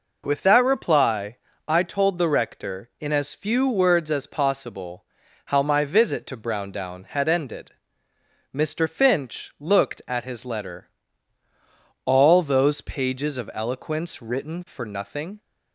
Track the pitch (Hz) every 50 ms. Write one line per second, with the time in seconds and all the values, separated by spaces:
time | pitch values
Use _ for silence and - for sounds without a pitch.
0 | _ _ _ _ - 139 147 - - 190 202 247 247 262 269 - - - 160 147
1 | 135 120 110 104 101 104 120 _ _ _ _ _ _ - 156 170 180 - - 190
2 | 196 196 185 170 175 160 147 127 117 - - _ - 101 95 95 113 _ _ _
3 | 151 147 151 147 143 - - _ - 202 226 254 269 269 233 190 185 180 175 170
4 | 160 151 151 139 131 - - - 143 139 139 - - 120 98 98 92 87 90 98
5 | _ _ _ _ _ _ _ _ _ - 143 139 139 147 147 147 147 139 156 208
6 | 233 185 147 120 - - 135 113 110 117 110 101 98 98 92 101 95 92 90 92
7 | 98 - - 143 143 151 165 170 151 113 107 85 - - _ _ _ _ _ _
8 | _ _ _ _ _ _ _ _ _ _ - 135 156 151 - - 165 156 - -
9 | 262 269 208 151 135 120 - - - - _ _ 147 165 196 190 143 - - -
10 | - - 123 123 - 131 123 110 - 127 117 107 95 92 87 90 _ _ _ _
11 | _ _ _ _ _ _ _ _ _ _ _ _ _ _ _ _ _ _ _ _
12 | _ 131 131 131 139 156 175 180 165 139 139 131 135 147 147 - - - - 139
13 | 131 131 131 127 143 151 139 127 110 98 - 107 110 120 127 - - - 151 156
14 | 170 170 - - 120 110 120 131 - 147 165 180 175 - - - 123 107 101 98
15 | 101 - - 147 156 180 208 208 _ _ _ _ _ _